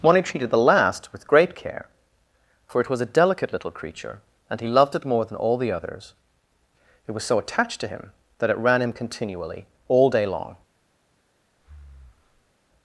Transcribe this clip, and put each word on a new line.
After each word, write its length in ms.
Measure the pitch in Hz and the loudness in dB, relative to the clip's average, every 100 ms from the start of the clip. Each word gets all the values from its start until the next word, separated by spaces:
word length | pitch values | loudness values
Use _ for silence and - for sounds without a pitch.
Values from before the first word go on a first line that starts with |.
Moni 200 | 160 185 | 6 4
treated 260 | 175 - 117 | 2 -6 0
the 80 | 113 | 4
last 540 | 123 190 95 - - | 4 4 2 -2 -14
with 160 | - - | -20 4
great 280 | 147 175 | 4 4
care, 360 | - - - - _ _ _ _ _ _ _ _ | -2 -12 -12 -18 _ _ _ _ _ _ _ _
for 140 | 123 | -2
it 80 | 120 | -2
was 140 | 127 | -2
a 40 | 120 | 0
delicate 460 | 160 180 185 127 | 4 4 2 -4
little 200 | - 87 | -6 -8
creature 480 | - 76 - - 104 _ _ _ | -10 -14 -12 -14 -16 _ _ _
and 100 | 110 | -8
he 80 | 113 | 2
loved 280 | 123 143 170 | 4 4 2
it 80 | |
more 220 | 139 117 110 | -2 -2 -2
than 100 | 107 | -4
all 220 | 113 123 | -2 -2
the 140 | 120 | -2
others. 420 | 87 - 92 - _ _ _ _ _ _ _ _ _ - | -4 -8 -14 -18 _ _ _ _ _ _ _ _ _ -10
It 60 | |
was 120 | 107 | -8
so 140 | - 110 | -2 -2
attached 420 | - - 233 - | 0 -2 -2 -6
to 60 | |
him 260 | 107 - - _ _ _ | -10 -12 -16 _ _ _
that 100 | 113 | -2
it 80 | 110 | 0
ran 240 | 113 123 | 2 2
him 120 | 120 | 0
continually 760 | 113 117 - 107 90 82 90 98 _ _ | -6 -12 -8 -8 -8 -10 -12 -16 _ _
all 240 | 127 135 | 4 4
day 160 | 117 101 | 2 -2
long. 300 | 85 - 87 _ _ _ _ _ _ _ _ _ _ _ - - - - _ _ _ _ _ _ _ | -4 -10 -16 _ _ _ _ _ _ _ _ _ _ _ -20 -20 -20 -20 _ _ _ _ _ _ _